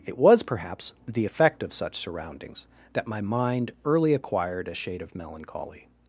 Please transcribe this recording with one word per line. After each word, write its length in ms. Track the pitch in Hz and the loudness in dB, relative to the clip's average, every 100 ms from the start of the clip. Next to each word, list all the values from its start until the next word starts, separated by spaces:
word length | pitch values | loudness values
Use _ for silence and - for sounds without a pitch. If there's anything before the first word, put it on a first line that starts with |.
It 120 | - 123 | -10 6
was 240 | 156 226 | 8 8
perhaps 520 | - 117 87 90 - - - | 4 -6 -4 -8 -10 -12 -4
the 180 | 113 | 0
effect 380 | 104 - 160 - | 0 6 4 4
of 120 | 95 | -8
such 220 | - 85 - | -4 -6 -6
surroundings 720 | - 85 80 67 - - - - - | -8 -8 -10 -12 -14 -16 -18 -20 -6
that 120 | - 110 | -6 -4
my 140 | 107 | -6
mind 520 | 101 120 123 123 120 - | -2 0 0 0 -4 -4
early 300 | 147 160 160 | 0 2 4
acquired 540 | 143 - 101 90 90 87 | 2 0 -2 -2 -4 -6
a 60 | |
shade 280 | 85 - 90 | -8 -8 -8
of 120 | 82 | -8
melancholy. 760 | 92 80 80 80 80 71 85 - _ | -10 -12 -12 -12 -10 -10 -14 -20 _